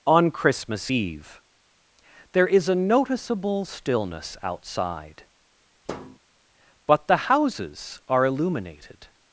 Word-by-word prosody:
On 170 +1 +6
Christmas 115 -7 -1
Eve 90 - -4 0.9
there 180 0 +5
is 195 -1 +4
a 185 - +4
noticeable 205 -1 0
stillness 105 - -5
outside, 80 -4 -7 1.6
but 150 0 +4
the 185 - +3
houses 260 - -1
are 130 0 +3
illuminated. 130 - -4
150 Hz, 90 wpm, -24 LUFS, -, 1.6 s, On